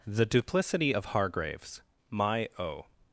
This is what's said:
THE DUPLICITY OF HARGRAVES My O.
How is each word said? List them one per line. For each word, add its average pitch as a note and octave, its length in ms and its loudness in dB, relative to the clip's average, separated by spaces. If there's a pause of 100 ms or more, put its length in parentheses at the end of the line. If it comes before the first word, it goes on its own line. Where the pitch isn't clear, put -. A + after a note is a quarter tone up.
THE A2 180 4
DUPLICITY C#3+ 680 2
OF G2+ 140 -2
HARGRAVES F2 720 -2 (280)
My G#2+ 480 0
O. D2+ 280 -6 (280)